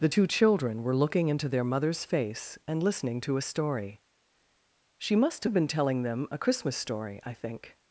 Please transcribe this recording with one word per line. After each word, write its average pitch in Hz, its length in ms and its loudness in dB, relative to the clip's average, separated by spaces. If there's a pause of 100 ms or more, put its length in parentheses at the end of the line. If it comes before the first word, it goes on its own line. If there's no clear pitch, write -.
The 156 80 4
two 185 220 4
children 135 560 2
were 127 100 2
looking 151 320 4
into 147 220 0
their 123 160 2
mother's 139 400 0
face 110 520 -4 (120)
and 160 120 0
listening 127 420 -2
to 135 140 -2
a 135 60 -2
story. 117 580 -4 (960)
She - 200 0
must 277 260 2
have 254 100 0
been 170 140 2
telling 139 360 0
them 120 280 -2
a 147 80 -6
Christmas - 400 -2
story, 107 480 -6
I 120 80 -8
think. - 440 -10 (140)